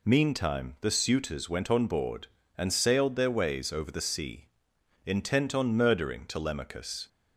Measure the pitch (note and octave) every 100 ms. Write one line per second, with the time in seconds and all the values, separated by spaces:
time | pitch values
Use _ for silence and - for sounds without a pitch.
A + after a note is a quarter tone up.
0 | G#2+ C3+ D#3 B2+ E2 C#2 B1+ - G#2+ -
1 | - C3 - D2 - E2+ G#2 A#2+ A2+ E2
2 | B1 A1+ - _ _ - F#2 - A#2+ C3
3 | C#3 B2 B2+ A#2 E2 C2+ B1 - D2+ E2
4 | - - C#2 A1 _ _ _ _ _ _
5 | - G2 - C#3 C#3 C3+ B2+ A2 A#2+ G2+
6 | C#2+ A#1+ C#2 E2 D#2 D2 C2 - - -
7 | - _ _